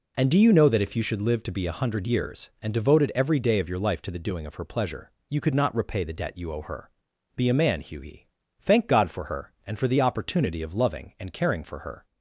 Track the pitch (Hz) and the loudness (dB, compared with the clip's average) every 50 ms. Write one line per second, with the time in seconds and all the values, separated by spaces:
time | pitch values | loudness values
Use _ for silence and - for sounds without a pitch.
0 | _ _ _ - 131 131 151 196 214 233 208 160 151 139 110 104 101 - - 113 | _ _ _ 0 0 4 6 6 6 8 8 8 8 6 6 4 0 0 -2 -4
1 | 110 - 117 98 101 117 120 113 - - 90 98 90 85 82 - 135 123 107 107 | -2 -2 -2 -2 0 0 0 0 -2 -4 -4 -2 -4 -4 -4 -4 -4 -2 -2 -4
2 | 90 117 120 98 73 - - - - - _ _ - 110 104 117 107 135 147 160 | -2 0 0 0 -2 -4 -10 -14 -16 -16 _ _ -6 -2 -2 0 4 6 6 6
3 | 147 - - 120 135 143 160 139 117 120 110 101 87 85 90 90 101 107 92 - | 4 2 0 -2 0 0 0 2 2 2 2 2 0 0 -2 -2 0 -2 -2 -2
4 | - 98 85 87 82 107 92 85 78 76 - - 85 _ - 123 104 85 73 67 | -4 -8 -8 -6 -4 -4 -4 -4 -8 -8 -8 -10 -12 _ -4 -4 -4 -4 -6 -10
5 | - _ _ _ _ _ 143 147 - 160 135 143 143 - - 117 101 - - 101 | -14 _ _ _ _ _ -6 -2 -2 0 0 0 0 0 -2 -2 -4 -2 -2 -4
6 | 87 78 80 78 90 - - 87 87 80 76 76 76 - 76 67 - _ _ _ | -4 -4 -4 -6 -6 -8 -6 -8 -8 -6 -6 -8 -8 -8 -10 -12 -12 _ _ _
7 | _ _ _ _ _ _ _ - 123 123 123 139 165 139 92 76 69 - 76 71 | _ _ _ _ _ _ _ 0 2 2 2 2 2 0 0 -2 -6 -10 -12 -12
8 | 67 71 73 - _ _ _ _ _ _ _ _ _ - 202 240 - - 135 110 | -12 -14 -18 -20 _ _ _ _ _ _ _ _ _ 4 4 4 4 4 4 4
9 | 101 85 - 95 80 - 76 69 - - _ _ _ - 107 - 135 120 127 139 | 4 2 -2 -10 -8 -6 -8 -8 -8 -14 _ _ _ -10 -4 -2 0 2 2 2
10 | 131 127 - 113 98 - - 180 139 87 82 80 78 78 87 104 127 120 - 65 | 2 2 0 -2 -6 -2 0 0 0 0 -2 -4 -6 -4 -2 0 0 0 0 -4
11 | - - _ _ 98 92 - - 170 170 110 80 73 - - 71 - 71 - - | -14 -16 _ _ -12 -12 -6 -2 -2 -2 -2 -2 -6 -10 -12 -10 -10 -12 -12 -12
12 | _ _ _ _ | _ _ _ _